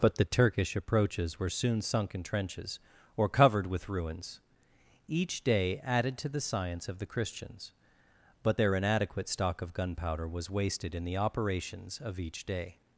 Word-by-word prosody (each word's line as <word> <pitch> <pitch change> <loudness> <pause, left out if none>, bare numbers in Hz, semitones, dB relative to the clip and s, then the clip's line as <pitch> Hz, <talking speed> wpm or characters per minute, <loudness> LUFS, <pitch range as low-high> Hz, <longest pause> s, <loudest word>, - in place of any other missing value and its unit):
But - - +6
the - - +4
Turkish 100 -8 +4
approaches 90 -7 +1
were 95 - -1
soon 110 +5 +1
sunk 105 -1 0
in 95 -3 -6
trenches, 95 0 -4 0.4
or 105 -2 +3
covered 110 -8 +7
with 90 -1 -4
ruins. 90 -3 -5 0.7
Each 175 +3 -1
day 95 -6 +3
added 125 0 +1
to 150 - -4
the 145 +1 -3
science 90 -11 -3
of 90 - -7
the - - -5
Christians; - - -6 0.7
but 110 - +2
their 105 -4 +4
inadequate 100 0 +1
stock 90 -2 0
of 85 -1 -7
gunpowder 85 -3 -3
was 85 +2 -6
wasted 100 -3 -2
in 85 0 -5
the 90 +2 -3
operations 100 -4 -2
of 100 -5 -7
each 85 -1 -7
day. 90 -3 -5
95 Hz, 165 wpm, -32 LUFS, 90-110 Hz, 0.7 s, covered